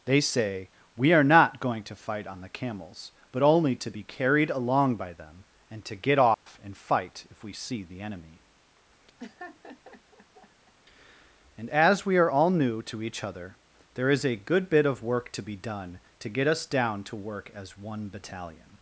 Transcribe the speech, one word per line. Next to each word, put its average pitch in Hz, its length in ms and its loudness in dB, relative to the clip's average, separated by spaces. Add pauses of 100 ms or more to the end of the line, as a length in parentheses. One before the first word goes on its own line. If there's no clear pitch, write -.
They 139 160 4
say 98 480 -2 (260)
we 139 180 4
are 156 100 8
not 143 360 6
going 113 240 -4
to 107 120 -14
fight 104 320 -8
on 95 140 -12
the 92 80 -14
camels, 104 600 -10 (200)
but 131 120 0
only 151 320 4
to - 160 -10
be 104 120 -12
carried 147 460 0
along 131 460 2
by 95 180 -10
them 82 320 -20 (240)
and 110 160 -16
to 110 100 -10
get 139 240 2
off 117 440 2
and 98 120 -14
fight - 540 -4
if - 140 -20
we 101 100 -12
see 110 300 -8
the 90 180 -14
enemy, 87 400 -14 (3250)
and 113 140 -10
as 170 340 4
we 185 140 2
are 170 120 6
all 151 200 4
new 127 320 2
to 110 200 -8
each 113 220 -6
other 95 320 -10 (380)
there 131 160 0
is 143 140 4
a 123 120 0
good 180 340 -2
bit 151 160 6
of 123 160 -2
work 120 300 -2
to 117 100 -8
be 104 140 -10
done 92 420 -10 (220)
to - 80 -10
get 127 180 -2
us 156 200 0
down 117 360 0
to 113 140 -12
work 101 360 -10
as 98 240 -14
one 107 320 -10
battalion. 92 760 -14